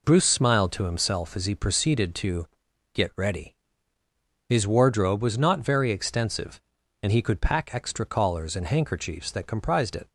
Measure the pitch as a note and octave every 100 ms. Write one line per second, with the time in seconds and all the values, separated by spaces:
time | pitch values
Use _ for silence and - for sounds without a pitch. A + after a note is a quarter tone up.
0 | - F3 - - A#2+ A2+ F#2+ - F#2 F2
1 | - F#2+ E2+ G2+ F#2+ G2+ G#2 - D#3 C3+
2 | F#2 - G2+ F2 D#2+ _ _ _ _ -
3 | F2+ - G2 E2+ - _ _ _ _ _
4 | _ _ _ _ _ A#2+ G2+ A2+ C3 G#2+
5 | F#2 G#2 A#2 A2 D#3 D#3 B2+ C#3 C3 G2
6 | - A#2 A2+ - - - _ _ _ _
7 | G2+ A2+ - G#2 - D#3 - - - -
8 | A2+ - G2 E2+ D#2+ F#2 F2 D3+ D3+ F2
9 | - D#2 - G2+ - A2 - E3+ A#2 -
10 | -